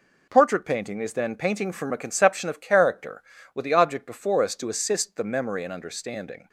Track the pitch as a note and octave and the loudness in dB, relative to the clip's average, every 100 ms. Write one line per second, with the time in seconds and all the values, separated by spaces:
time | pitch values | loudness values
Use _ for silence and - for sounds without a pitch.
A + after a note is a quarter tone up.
0 | _ _ _ B3+ C#4+ F3+ - B2 G#2 G#2 | _ _ _ 6 6 2 -2 -4 -4 -6
1 | A2 - A#2 A2+ F3+ G#3 F#3+ E3+ C#3 B2 | -4 -4 -4 -4 -4 -2 -6 -6 -8 -6
2 | - - F#3+ - E3+ D3 - G3 D#3 - | -6 4 4 4 -8 -8 2 4 4 2
3 | - - _ - - - C#3 D#3+ E3 C#3 | -14 -16 _ -20 -10 -8 0 4 4 0
4 | - A#2 G3+ F#3+ G2+ - A#2+ G#2+ - G3+ | -12 -8 0 2 2 -2 -6 -4 -2 -2
5 | - - G#2+ B2+ A#2+ G2 F2 F#2 E2+ - | -4 -6 -4 -4 -4 -4 -6 -8 -10 -12
6 | B2 A2+ F2+ - _ | -10 -10 -12 -16 _